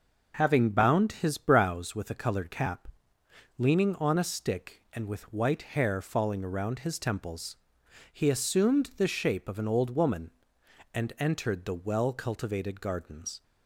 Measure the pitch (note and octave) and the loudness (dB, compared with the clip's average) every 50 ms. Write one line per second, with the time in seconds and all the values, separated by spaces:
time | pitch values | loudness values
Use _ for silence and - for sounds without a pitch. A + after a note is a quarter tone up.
0 | _ _ _ _ _ _ - - D#3 D3 D3 B2+ A#2 A2+ G2+ G#2 G#2+ A#2 D3 F#3 | _ _ _ _ _ _ -2 0 2 4 6 6 4 4 4 4 6 6 6 4
1 | G#3+ G#3 - - - D#3+ D3 - _ - C#3 B2 G2+ F2+ F2 F2 F2 - - G#2+ | 4 2 0 -2 -2 -2 -2 -2 _ 6 6 6 6 4 0 -6 -8 -8 -8 -8
2 | G2+ - A2 - - B2 G2+ G2 F2 E2 - - B2+ F#2+ F2 - _ - - _ | -6 -6 -8 -4 -2 -2 -2 -2 -4 -6 -6 -4 -4 -4 -4 -8 _ -18 -18 _
3 | _ _ _ _ _ _ - - - _ _ - A#2+ C3+ D#3 F3+ G3 G3+ F3+ - | _ _ _ _ _ _ -20 -20 -20 _ _ 0 2 4 4 4 2 2 0 0
4 | D#3 D3 D#3 F3 E3+ - - - _ - F#2+ F2 _ - - _ _ _ - A#2 | 0 2 2 2 0 -2 -6 -4 _ -4 -4 -4 _ -16 -20 _ _ _ -8 -8
5 | A2+ G2+ G#2 - - - - G#2+ A2+ C3 D#3 E3 - - - C#3+ C3 G#2+ G2 F#2+ | -6 -6 -6 -8 -10 -10 -4 0 0 0 0 -2 -6 -6 -2 0 2 2 0 -2
6 | - - - A#2 G#2+ G#2+ G2+ G2 F#2+ F#2 F#2 F#2+ G2 A2 B2+ B2+ - E3 D#3+ - | -6 -2 -2 0 0 0 -2 -4 -4 -4 -4 -4 -4 -4 -6 -6 -6 -8 -8 -4
7 | - - G#2 F#2+ - F2 E2 E2 - - - _ _ _ _ _ _ _ - - | -4 -4 -4 -4 -6 -8 -10 -10 -12 -14 -14 _ _ _ _ _ _ _ -20 -20
8 | - - _ - D#3+ C#3+ C3+ - - - - F#3 G3 A#3 C4+ C#4+ C4+ - - - | -20 -20 _ 0 0 2 2 0 -2 0 2 4 4 4 4 2 0 -2 -2 -2
9 | G3 F3+ - - - D#3 G#2 F#2 _ - G2 G#2 A2 A2 A2 A#2+ B2+ B2 B2 C#3+ | -2 0 0 -2 -2 -2 -2 -2 _ -8 -6 -4 -2 2 2 2 2 0 0 0
10 | E3+ D3 G2 E2 E2 D#2+ _ _ _ _ _ _ _ _ - - - _ - A#2 | 2 2 0 -2 -6 -12 _ _ _ _ _ _ _ _ -20 -20 -20 _ -4 -4
11 | A#2 A#2 - - C#3+ D#3 D#3+ - - B2 G2+ F2+ F#2 G2+ F#2 F2 F2+ G#2 G#2 A2 | -4 -4 -4 -2 -2 -2 -2 0 -2 -2 -4 -2 -4 -6 -6 -6 -4 -2 0 2
12 | A#2+ C3+ B2+ B2+ - B2 A2 - - G#2+ G#2 G2 F#2 G2+ F#2+ - - G#2 F#2 F2 | 0 0 -2 -4 -6 -6 -4 -4 -4 -4 -2 -2 -4 -4 -8 -6 -4 -4 -4 -4
13 | - - D2+ D2+ F2 - - - _ _ _ _ _ | -6 -10 -16 -12 -12 -12 -14 -14 _ _ _ _ _